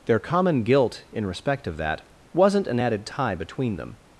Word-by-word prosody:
Their 115 - +4
common 175 -5 +2
guilt 135 +5 +3
in 110 - -4
respect 140 +9 -3
of 85 -3 -6
that 80 -1 -4 0.3
wasn't 200 +2 +5
an 120 - -1
added 115 -4 -1
tie - - -2
between 120 -7 -4
them. 80 - -12
120 Hz, 185 wpm, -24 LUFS, 100-150 Hz, 0.3 s, wasn't